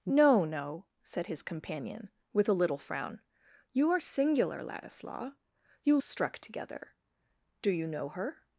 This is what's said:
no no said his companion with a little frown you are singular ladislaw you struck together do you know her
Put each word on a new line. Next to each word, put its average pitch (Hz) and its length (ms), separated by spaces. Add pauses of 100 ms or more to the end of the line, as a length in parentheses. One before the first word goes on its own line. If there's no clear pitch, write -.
no 269 400
no 156 400 (180)
said - 240
his 151 140
companion 151 680 (240)
with 202 160
a 208 40
little 175 240
frown - 440 (520)
you 302 180
are 359 80
singular 269 680
ladislaw - 680 (520)
you 294 180
struck - 360
together - 560 (680)
do 208 80
you 165 160
know 147 240
her 214 340 (140)